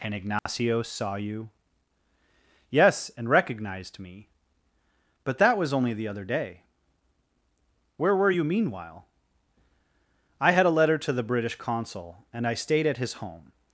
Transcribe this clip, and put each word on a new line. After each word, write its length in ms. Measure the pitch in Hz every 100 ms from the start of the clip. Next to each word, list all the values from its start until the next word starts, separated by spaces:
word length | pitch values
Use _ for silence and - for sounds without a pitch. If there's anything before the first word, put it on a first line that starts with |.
"And 120 | 110
Ignacio 640 | 104 98 104 - - 117 113
saw 320 | 113 - 104
you?" 380 | 101 104 107 110 _ _ _ _ _ _ _ _ _ _ _ _
"Yes, 400 | 131 190 - -
and 180 | - 117
recognized 720 | 151 - 110 107 95 92 -
me. 300 | 92 95 110 _ _ _ _ _ _ _ _ _
But 140 | - 127
that 220 | 208 220
was 140 | 156
only 200 | 135 123
the 140 | 107 110
other 180 | 101
day." 380 | 98 135 113 90 _ _ _ _ _ _ _ _ _ _ _ _ _ -
"Where 180 | 170
were 160 | 190 196
you 160 | 180 151
meanwhile?" 640 | 202 190 95 82 85 _ _ _ _ _ _ _ _ _ _ _ _ _ _
"I 120 | 147
had 120 | 180 180
a 100 | 160
letter 220 | 156 156
to 140 | -
the 160 | 127 110
British 280 | 123 113 -
consul, 680 | - 117 113 101 85 85 _
and 160 | 117 117
I 60 |
stayed 320 | 120 - 156 156
at 100 | 123
his 240 | 123 -
home. 320 | 98 82 73 _ _